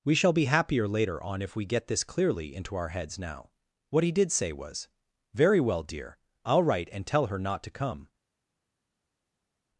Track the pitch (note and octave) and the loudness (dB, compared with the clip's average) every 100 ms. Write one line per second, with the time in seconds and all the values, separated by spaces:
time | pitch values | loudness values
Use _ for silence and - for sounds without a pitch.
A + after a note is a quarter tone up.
0 | C#3 D#3 F#3 E3 C3+ D#3 E3 C3+ G#2 G#2+ | 2 4 4 4 4 2 2 0 0 0
1 | G#2 D#2+ G2+ F#2+ G2 A2 G2 A2+ - A2 | 0 -2 -6 -6 -4 -6 -2 -2 0 -4
2 | - - F3+ F2+ D2+ D#2 F2+ F#2+ E2+ F2+ | -2 0 0 0 -6 -8 -6 -6 -4 -6
3 | D#2 G2 E2+ C#2+ - _ _ _ _ D3 | -8 -8 -8 -10 -16 _ _ _ _ 0
4 | F3 E3+ F#3 - F2 C#2+ C#2+ - - _ | 2 2 2 0 -2 -4 -10 -12 -14 _
5 | _ _ _ G#2 E3+ G#3 A#2+ F2 D#2 D#2 | _ _ _ 4 4 6 4 0 -4 -10
6 | B1 - _ _ A2+ D3+ E3 G2 E2+ G2+ | -10 -16 _ _ 2 4 4 0 -2 -8
7 | G2 D3+ A#2+ G2 F#2+ G2 - - C3+ D2 | 0 0 0 -2 -4 -4 -8 -6 -6 -6
8 | C#2+ _ _ _ _ _ _ _ _ _ | -14 _ _ _ _ _ _ _ _ _
9 | _ _ _ _ _ _ _ | _ _ _ _ _ _ _